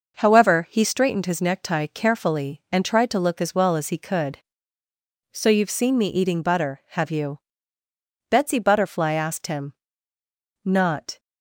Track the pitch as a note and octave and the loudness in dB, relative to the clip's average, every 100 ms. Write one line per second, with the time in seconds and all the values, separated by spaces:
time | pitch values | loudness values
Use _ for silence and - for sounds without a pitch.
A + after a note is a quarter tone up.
0 | _ - G#3+ A3+ A3 E3+ E3+ A3+ G#3+ - | _ 0 6 6 6 2 0 -2 0 0
1 | C4+ G3 F3 E3+ F3 F#3+ - D#3+ D3+ - | 0 0 -4 -2 -2 -4 -4 -4 -4 -2
2 | A3 A3+ F3 D#3 C#3 D3 _ F#3 F3+ A3+ | -2 0 -2 -2 -6 -10 _ -2 0 0
3 | A#3+ G3+ F3 E3+ E3+ F#3 F#3 D#3+ D3 D#3+ | 0 0 -2 -2 -4 0 0 0 -4 -8
4 | - F#3 C#3+ - _ _ _ _ _ _ | -4 -4 -4 -8 _ _ _ _ _ _
5 | _ _ _ - A3 G#3+ G3+ - B3 C4 | _ _ _ -2 2 2 0 -2 0 0
6 | F#3+ F#3 F#3 E3+ D#3+ F3 C#3+ C3+ _ - | 0 0 0 -2 -2 -2 -2 -6 _ -6
7 | D#3 D#3 D3 D3 _ _ _ _ _ _ | -4 -4 -6 -8 _ _ _ _ _ _
8 | _ _ _ A3+ D4 C4 G3+ G#3 F#3+ - | _ _ _ 0 2 0 2 2 2 0
9 | D#3 D#3 D#3 - - D3 C#3+ _ _ _ | -2 -2 -4 -8 -8 -8 -8 _ _ _
10 | _ _ _ _ _ _ F#3+ F#3+ F3+ D3+ | _ _ _ _ _ _ -2 0 0 -2
11 | - - _ _ | -10 -18 _ _